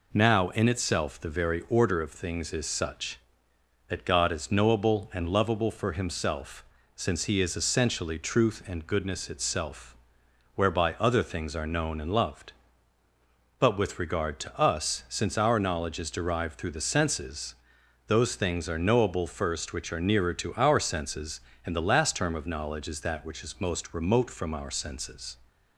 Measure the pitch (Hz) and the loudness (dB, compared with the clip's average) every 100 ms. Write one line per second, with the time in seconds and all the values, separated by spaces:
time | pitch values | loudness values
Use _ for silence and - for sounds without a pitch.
0 | _ 104 113 104 90 - 113 120 - 95 | _ 4 6 6 2 2 2 2 0 0
1 | 73 - 85 80 85 85 - 117 117 87 | 0 -4 -6 -2 0 -2 0 4 4 2
2 | 78 - 90 85 80 82 73 - 76 - | -2 -6 -6 -4 -4 -6 -4 -4 -4 -4
3 | - - _ _ _ _ _ _ _ 90 | -10 -10 _ _ _ _ _ _ _ -6
4 | - 90 87 80 - 101 107 110 110 107 | 2 4 4 0 0 4 4 4 4 2
5 | 98 95 85 101 110 107 110 - 101 85 | -2 -4 2 2 2 0 -2 -2 -4 -2
6 | 92 - 101 73 69 - - _ _ - | -4 -2 -2 -2 -8 -18 -20 _ _ -6
7 | - 82 - 98 90 85 - - 120 - | -2 -2 0 2 2 0 0 2 2 0
8 | 82 80 - 120 113 - - 87 80 101 | -4 -6 0 4 2 0 -8 -8 -2 -2
9 | 92 92 - - - 92 78 71 - - | -2 -6 -8 -6 -4 -4 -4 -8 -18 -20
10 | _ _ _ _ _ - 98 87 82 82 | _ _ _ _ _ 2 2 4 2 4
11 | 113 120 87 87 78 80 78 82 80 78 | 4 4 0 -4 -4 -4 -2 -2 -2 -4
12 | 76 107 87 - - _ _ _ _ _ | 0 0 0 -4 -20 _ _ _ _ _
13 | _ _ _ _ _ _ 131 98 95 - | _ _ _ _ _ _ 4 4 -2 -2
14 | 82 85 78 76 - - 151 78 - - | -2 0 -2 -4 -10 0 2 2 -4 -6
15 | - - 101 107 107 117 95 85 85 82 | -8 -4 -2 2 2 2 2 0 -4 -6
16 | 82 - 87 82 82 - 90 76 - 143 | -6 -4 -2 -2 -2 -6 -8 -6 0 2
17 | 151 - 67 71 - - _ _ _ _ | 2 -2 -6 -10 -12 -14 _ _ _ _
18 | _ 110 123 - 95 87 80 82 90 120 | _ 4 4 0 -2 -2 -2 0 4 6
19 | 104 90 85 - 92 82 - 85 - 82 | 4 2 -4 -2 -2 -2 -4 -6 -6 -2
20 | 92 107 87 82 85 107 139 135 - 80 | 2 2 2 -2 -6 0 2 4 2 -4
21 | 71 76 78 - - _ - 82 85 135 | -4 -8 -8 -12 -16 _ -4 -2 4 4
22 | 156 - 87 80 78 78 76 76 76 76 | 2 -2 -2 -2 -4 -6 -4 -6 -8 -6
23 | 87 78 80 78 78 - 92 80 - 85 | -4 -4 -8 -10 -12 -4 -2 -2 -6 -4
24 | 85 120 123 - 85 78 69 - - 69 | 2 4 2 -6 -6 -6 -6 -8 -8 -10
25 | - 69 - - - _ _ | -10 -12 -16 -16 -20 _ _